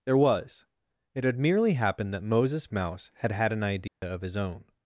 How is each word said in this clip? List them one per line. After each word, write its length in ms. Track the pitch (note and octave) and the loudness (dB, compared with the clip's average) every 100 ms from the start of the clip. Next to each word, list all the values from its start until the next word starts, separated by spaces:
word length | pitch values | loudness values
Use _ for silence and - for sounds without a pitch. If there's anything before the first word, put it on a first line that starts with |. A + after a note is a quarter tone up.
There 120 | - C3+ | 2 4
was. 480 | C#3+ G2+ - - _ _ _ _ _ | 4 2 -2 -20 _ _ _ _ _
It 100 | - | -2
had 140 | B2+ B2 | -2 2
merely 360 | D3 G3 A3+ | 2 2 2
happened 400 | C#3 G#2+ - G2+ | 2 0 0 -4
that 100 | G2 | -4
Moses 480 | G#2 A2+ C3 D#3 - | 2 2 2 -2 -4
Mouse 400 | G#2 F2 F2+ - _ | -4 -2 -6 -16 _
had 140 | A2+ | -4
had 220 | G2+ A2 | 0 0
an 100 | A2 | 0
idea 480 | G#2 G2 G2 _ F2+ | -2 -2 -6 _ -8
of 100 | F2+ | -6
his 140 | F#2+ | -6
own. 300 | G2+ F#2+ F2+ - _ | -4 -4 -6 -16 _